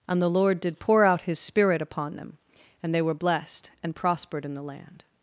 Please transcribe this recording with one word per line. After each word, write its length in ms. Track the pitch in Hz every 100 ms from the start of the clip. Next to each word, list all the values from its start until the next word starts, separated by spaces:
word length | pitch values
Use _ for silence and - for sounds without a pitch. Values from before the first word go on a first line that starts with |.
| -
And 140 | 180
the 80 | 175
Lord 300 | 180 196 180
did 200 | 180 160
pour 260 | - 220
out 160 | 202 180
his 180 | - 160
Spirit 420 | - 214 202 160
upon 340 | 156 - 147
them, 220 | - - 156 _ - - _
and 120 | 165
they 80 | 165
were 120 | 160
blessed, 580 | 156 175 160 151 - - _
and 120 | 165
prospered 500 | - 180 170 - 151
in 80 | 143
the 80 | 139
land. 420 | 143 139 135 185 - _